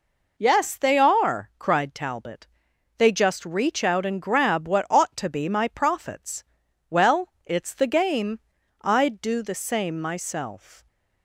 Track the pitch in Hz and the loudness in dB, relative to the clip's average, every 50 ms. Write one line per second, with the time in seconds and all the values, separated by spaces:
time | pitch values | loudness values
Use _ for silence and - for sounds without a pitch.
0 | _ _ _ _ _ _ _ _ 202 247 320 415 - - - - - 262 277 277 | _ _ _ _ _ _ _ _ 2 4 4 4 2 -2 -6 -2 0 2 4 6
1 | 269 294 381 453 440 196 127 104 101 _ _ _ - - 175 147 143 139 _ - | 6 6 4 4 2 0 -2 -4 -8 _ _ _ 0 0 2 2 0 -4 _ -8
2 | 151 135 123 117 _ 120 104 _ - _ _ _ _ _ _ _ _ _ _ _ | -8 -8 -8 -8 _ -14 -18 _ -20 _ _ _ _ _ _ _ _ _ _ _
3 | 233 226 202 - 208 190 185 - - 175 160 190 240 330 - - - 185 175 185 | 2 2 4 4 2 2 2 -2 -12 -6 -4 -2 -2 -2 -2 -2 0 0 0 0
4 | 190 196 196 190 - 190 226 277 277 226 170 160 160 165 190 196 - - - 277 | -2 -2 -6 -6 -4 0 0 2 2 2 0 -2 -2 0 -2 -2 0 4 4 4
5 | 320 - _ - 208 170 143 147 147 170 208 208 226 233 _ - 285 294 349 330 | 4 4 _ -8 -8 -6 -4 -4 -4 -2 -2 -2 -2 -4 _ -2 0 0 0 -2
6 | - - - - _ - - - _ _ _ _ _ _ _ _ _ _ 160 170 | -8 -12 -14 -12 _ -14 -14 -14 _ _ _ _ _ _ _ _ _ _ 2 4
7 | 185 226 277 359 370 _ _ _ _ - 170 175 _ - - - 269 240 262 311 | 4 4 4 2 -2 _ _ _ _ -6 -6 -4 _ -8 -4 -2 -2 0 2 0
8 | 381 381 320 233 208 208 220 220 _ _ _ _ _ _ _ _ - 196 214 247 | 0 0 -2 -2 -4 -4 -8 -10 _ _ _ _ _ _ _ _ -2 0 2 2
9 | 277 294 220 196 - 220 233 233 220 202 185 - - - 240 220 196 170 160 160 | 2 0 -2 -4 -6 -4 -4 -4 -4 -6 -8 -8 -6 -4 -4 -4 -4 -4 -6 -6
10 | 160 160 170 180 - - - 160 139 113 101 - _ - - - _ _ _ _ | -6 -6 -8 -8 -8 -8 -6 -6 -8 -8 -10 -16 _ -20 -20 -20 _ _ _ _
11 | _ _ _ _ | _ _ _ _